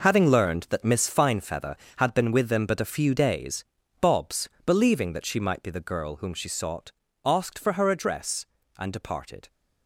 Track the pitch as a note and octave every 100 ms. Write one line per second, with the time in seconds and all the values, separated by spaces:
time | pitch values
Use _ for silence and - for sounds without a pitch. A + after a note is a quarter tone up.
0 | F#3+ G3+ E3 B2+ F#2 E2 - - A2 A#2+
1 | - - C#3+ G#2+ - D2 - - - -
2 | B2+ B2 A#2 B2 A#2 A2+ G#2 G#2+ A2 -
3 | D3 B2+ C#3 D#2+ B1+ - - _ _ _
4 | F3+ A2 D2+ - - _ - F#3 B3 F#3
5 | F2+ D#2 - A#2 G2 F#2 G2 F2 - F2
6 | D2+ D2+ F#2+ E2+ - - E2+ E2 - _
7 | _ _ C3 E3+ F3+ - G#3+ F#3 G3 F3+
8 | G2+ D2+ - - - _ _ - F#2+ G#2+
9 | - D#2 - G1+ - _ _ _